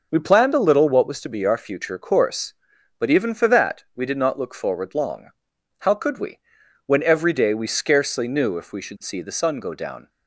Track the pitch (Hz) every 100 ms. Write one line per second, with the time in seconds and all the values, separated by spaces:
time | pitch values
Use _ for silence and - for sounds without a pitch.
0 | _ 160 - 202 262 285 180 139 151 131
1 | 123 139 139 110 95 113 - 92 - 92
2 | - 185 - - - _ _ _ _ _
3 | 117 165 226 220 226 233 110 - _ -
4 | 131 139 131 135 127 - 104 90 92 147
5 | 123 62 - _ _ _ _ _ - 208
6 | - - - - _ _ _ _ - 139
7 | 156 160 170 156 107 110 113 - - 143
8 | 139 - 120 143 123 85 - 101 - 104
9 | - 95 85 - 165 139 92 80 76 62
10 | - _